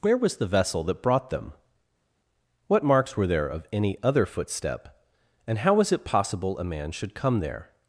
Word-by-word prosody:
Where 220 +5 +4
was 215 -7 0
the 115 - -2
vessel 95 -3 +1
that 95 - -3
brought 130 +1 +2
them? - - -7 1.1
What 210 -3 +3
marks 135 -2 +4
were 100 -3 +1
there 80 -4 +1
of 80 0 -9
any 105 -2 -1
other - - +4
footstep? - - -6 0.5
And 110 -1 -2
how 195 +4 +5
was 205 -2 +4
it 175 - 0
possible 95 -1 -1
a 90 - -5
man 80 -2 -6
should 100 +2 -8
come 125 -6 +1
there? - - -8
105 Hz, 190 wpm, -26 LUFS, 95-135 Hz, 1.1 s, how